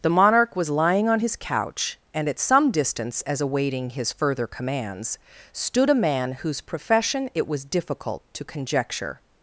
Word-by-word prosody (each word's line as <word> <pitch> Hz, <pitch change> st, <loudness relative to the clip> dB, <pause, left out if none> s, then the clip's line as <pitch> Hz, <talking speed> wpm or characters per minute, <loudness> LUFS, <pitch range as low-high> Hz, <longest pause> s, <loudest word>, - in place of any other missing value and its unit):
The 160 Hz, -, +2 dB
Monarch 210 Hz, +6 st, +6 dB
was 175 Hz, -4 st, -1 dB
lying 170 Hz, +8 st, +3 dB
on 225 Hz, 0 st, +4 dB
his 230 Hz, +1 st, 0 dB
couch, -, -, -3 dB, 0.2 s
and 155 Hz, -1 st, -1 dB
at 140 Hz, -, -3 dB
some 275 Hz, +1 st, +5 dB
distance, 120 Hz, -, -1 dB
as 145 Hz, 0 st, -3 dB
awaiting 140 Hz, -3 st, -1 dB
his 125 Hz, -3 st, -3 dB
further 135 Hz, -6 st, -1 dB
commands, 115 Hz, -5 st, -5 dB, 0.3 s
stood 260 Hz, +3 st, +1 dB
a 290 Hz, -, +7 dB
man 135 Hz, -, +1 dB
whose 145 Hz, +2 st, -5 dB
profession 225 Hz, -, 0 dB
it -, -, -1 dB
was 145 Hz, -3 st, -4 dB
difficult 170 Hz, +4 st, -4 dB
to -, -, -7 dB
conjecture. 135 Hz, -2 st, -3 dB
150 Hz, 165 wpm, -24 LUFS, 130-215 Hz, 0.3 s, a